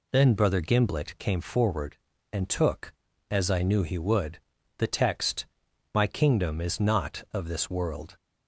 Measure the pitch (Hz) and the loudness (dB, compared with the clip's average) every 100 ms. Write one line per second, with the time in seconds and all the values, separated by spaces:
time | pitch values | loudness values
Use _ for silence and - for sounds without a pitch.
0 | _ 135 135 104 104 92 80 120 120 78 | _ 4 4 6 4 2 2 2 2 0
1 | 73 - - 92 - 123 113 78 73 _ | -6 -6 -4 -4 -2 0 0 0 -6 _
2 | _ _ _ 101 90 - 147 78 - _ | _ _ _ -6 -4 0 0 0 -14 _
3 | _ _ _ 104 90 90 92 104 82 87 | _ _ _ -2 0 0 2 2 0 -2
4 | 87 110 78 - _ _ _ - 113 - | 0 0 -2 -10 _ _ _ -6 -4 0
5 | 117 - - - - _ _ _ _ 107 | -2 0 -6 -6 -14 _ _ _ _ 0
6 | 104 - 151 113 85 78 87 - 104 107 | 0 2 2 4 0 -2 -4 0 2 2
7 | - - - 104 85 80 - 90 85 76 | -2 -12 -8 -8 -6 -6 -4 -2 -4 -6
8 | - - _ _ | -12 -18 _ _